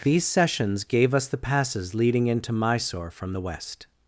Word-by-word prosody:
These 160 Hz, +4 st, +3 dB
cessions 145 Hz, -, +2 dB
gave 125 Hz, +3 st, +2 dB
us 135 Hz, -1 st, +2 dB
the -, -, -4 dB
passes 130 Hz, -9 st, -2 dB
leading 120 Hz, +2 st, +2 dB
into 120 Hz, 0 st, -1 dB
Mysore 110 Hz, -6 st, -1 dB
from 95 Hz, +2 st, -9 dB
the 95 Hz, -, -5 dB
west. 90 Hz, -4 st, -9 dB
120 Hz, 175 wpm, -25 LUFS, 100-135 Hz, -, These